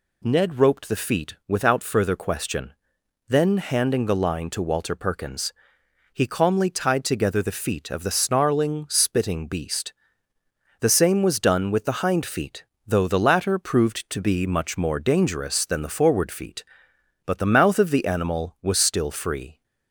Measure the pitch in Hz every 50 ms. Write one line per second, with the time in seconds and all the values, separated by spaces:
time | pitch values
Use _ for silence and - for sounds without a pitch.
0 | _ _ _ _ - 117 127 165 190 185 151 123 135 135 143 - - - 107 -
1 | - - 117 87 76 - - _ _ - 101 104 - 120 120 120 - - - 113
2 | 98 90 92 - - - 85 80 - - - 76 65 69 _ _ _ _ _ _
3 | _ _ _ _ _ _ 123 139 170 185 202 196 - - 127 123 123 131 131 127
4 | 120 104 101 95 92 87 82 82 82 82 - 107 90 80 80 82 - - 87 -
5 | - 95 85 - 78 69 67 67 - - _ _ _ _ _ _ _ _ _ _
6 | _ _ _ - 131 - - - 165 175 190 190 190 185 _ - - 135 131 139
7 | 135 - 139 104 107 98 92 104 95 101 - - - 131 95 73 _ - - 82
8 | 85 95 - - - - 127 131 143 147 147 147 151 151 151 151 151 147 - -
9 | - - - 123 110 104 87 80 80 76 - 85 71 - - - - - _ _
10 | _ _ _ _ _ _ _ _ _ _ _ _ _ _ _ _ - 113 - -
11 | 165 175 190 202 196 190 147 - - 104 92 92 95 98 101 110 _ - 123 -
12 | - 185 185 170 - - - - 73 67 - - _ _ _ _ _ - 110 101
13 | 92 90 98 92 101 135 165 185 - 196 196 185 _ - - 123 113 113 - -
14 | - _ - 104 92 104 95 90 92 92 90 82 80 - - - 87 80 76 73
15 | 76 127 143 180 190 127 87 71 69 69 - - - _ 87 78 76 76 - -
16 | 147 165 139 98 82 - - - 76 55 _ - - _ - _ _ _ _ _
17 | _ _ _ _ _ - 92 - 98 101 110 127 165 202 196 - 202 165 139 135
18 | - 95 90 87 85 85 82 82 82 82 _ _ - 95 95 - - - - 90
19 | 78 73 - - - 87 76 67 64 67 - _ _ _ _ _ _ _